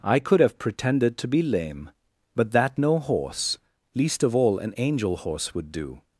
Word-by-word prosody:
I 135 - +4
could 190 +7 +4
have - - +5
pretended 120 +1 0
to - - -5
be 150 +6 +3
lame, 80 - -4 0.4
but 115 -2 +1
that 130 +4 +3
no 155 +3 +3
horse, 70 - -2 0.4
least 145 +4 0
of 120 - +2
all 120 -7 +3
an 110 +2 -7
angel 120 -8 -1
horse - - -5
would 75 -3 -8
do. 75 -6 -9
120 Hz, 185 wpm, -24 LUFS, 90-140 Hz, 0.4 s, have